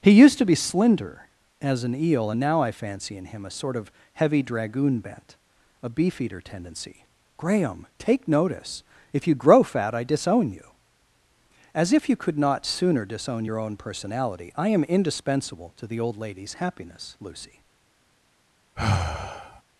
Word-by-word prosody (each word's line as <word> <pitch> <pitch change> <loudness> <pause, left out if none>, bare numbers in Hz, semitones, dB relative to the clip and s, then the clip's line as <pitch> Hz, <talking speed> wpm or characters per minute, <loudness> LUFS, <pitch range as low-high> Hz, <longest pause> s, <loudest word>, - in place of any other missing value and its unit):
He 200 - +9
used 270 +7 +11
to 255 - +3
be 165 - +6
slender 195 - +1 0.3
as 135 -3 -1
an 120 -1 -2
eel, 140 -7 0
and 110 +2 -3
now 150 +4 +2
I - - -1
fancy 100 -1 -10
in 95 -1 -14
him 100 0 -14
a 95 - -13
sort 135 +3 -6
of 110 -5 -8 0.2
heavy 150 -3 +1
dragoon 120 +2 -2
bent, - - -18 0.5
a 120 - -7
beef 160 +6 -1
eater 100 -8 -6
tendency. 90 -4 -14 0.3
Graham, 155 - -1
take 235 -2 0
notice! 155 +5 -1 0.3
If 145 +4 -3
you 160 - +4
grow 150 - +8
fat 110 +3 -3
I 115 0 -3
disown 175 - +1
you." - - -20 1.0
"As - - +1
if 305 -2 +4
you 245 - +2
could 175 -5 -4
not 140 -1 0
sooner 155 - +1
disown 115 +1 -6
your 110 0 -5
own 110 -1 -6
personality! 100 -1 -7
I 210 - 0
am 195 -8 +3
indispensable 140 - -2
to 120 - -13
the 115 +1 -7
old 115 -2 -4
lady's 100 -2 -11
happiness, 95 - -9
Lucy. - - -16
130 Hz, 160 wpm, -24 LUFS, 110-165 Hz, 1.0 s, used